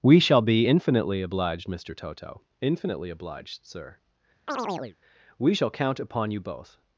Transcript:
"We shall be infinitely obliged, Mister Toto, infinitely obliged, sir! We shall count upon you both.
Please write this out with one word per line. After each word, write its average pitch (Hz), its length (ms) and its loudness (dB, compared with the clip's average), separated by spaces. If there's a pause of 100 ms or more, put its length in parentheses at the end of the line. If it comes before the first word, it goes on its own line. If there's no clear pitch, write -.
"We 147 160 10
shall 143 220 4
be 113 260 4
infinitely 117 560 2
obliged, 90 460 -4
Mister 87 260 -10
Toto, - 500 -14 (180)
infinitely 127 480 -4
obliged, 82 600 -14
sir! 76 300 -16 (1400)
We 151 160 2
shall 147 180 0
count 135 300 -4
upon 110 320 -4
you 104 80 -4
both. 85 380 -14 (200)